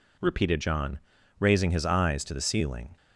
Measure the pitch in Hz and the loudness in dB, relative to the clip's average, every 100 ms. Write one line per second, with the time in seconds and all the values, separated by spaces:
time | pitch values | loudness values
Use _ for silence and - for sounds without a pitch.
0 | _ _ 180 - 92 80 85 78 69 67 | _ _ -4 0 0 2 0 -2 -4 -8
1 | _ _ _ _ 101 101 92 87 82 90 | _ _ _ _ 4 4 4 0 2 2
2 | 87 71 - 69 - 110 76 60 58 - | 2 -2 -4 -6 -4 -2 -4 -6 -12 -20
3 | _ | _